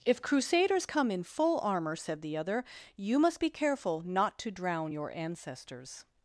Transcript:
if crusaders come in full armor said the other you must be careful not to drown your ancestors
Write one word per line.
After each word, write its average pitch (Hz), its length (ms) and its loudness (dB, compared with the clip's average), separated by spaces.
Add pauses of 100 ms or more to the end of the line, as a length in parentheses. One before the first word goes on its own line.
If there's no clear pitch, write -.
if 240 160 4
crusaders 349 640 4
come 277 260 0
in 180 140 -2
full 320 360 2
armor 165 360 0
said 156 260 -6
the 156 160 -4
other 196 260 -2 (320)
you 208 240 0
must 330 220 4
be 320 100 2
careful 262 520 0
not 185 380 0
to 233 100 -6
drown 175 420 -2
your 147 220 -6
ancestors 139 920 -10 (180)